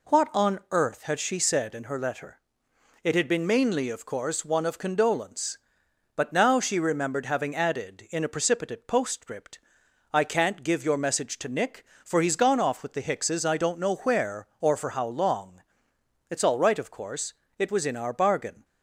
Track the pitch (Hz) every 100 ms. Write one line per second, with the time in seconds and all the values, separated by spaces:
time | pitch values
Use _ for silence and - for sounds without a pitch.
0 | - 302 302 202 202 190 _ 185 135 -
1 | - 151 - 185 - 151 110 117 117 135
2 | 127 113 - - _ _ _ _ _ _
3 | 170 165 143 170 170 233 254 165 127 113
4 | - 135 135 160 151 160 165 - 190 185
5 | 226 165 98 - - - _ _ _ _
6 | _ - 147 165 226 262 - 185 160 147
7 | 139 135 127 147 147 147 170 147 95 98
8 | - 165 156 156 - 240 - 117 - 247
9 | 247 - - 101 - - _ _ _ _
10 | _ 151 151 170 170 202 135 165 143 143
11 | 139 - 131 - 131 131 254 - _ _
12 | - 175 170 147 247 269 165 127 143 143
13 | 143 135 - 165 160 156 170 170 190 190
14 | 254 226 107 104 - _ 156 147 139 135
15 | 117 123 190 113 95 90 _ _ _ _
16 | _ _ _ 175 180 123 185 196 - -
17 | 101 139 - _ _ _ 196 202 147 120
18 | 120 120 190 175 110 - _ _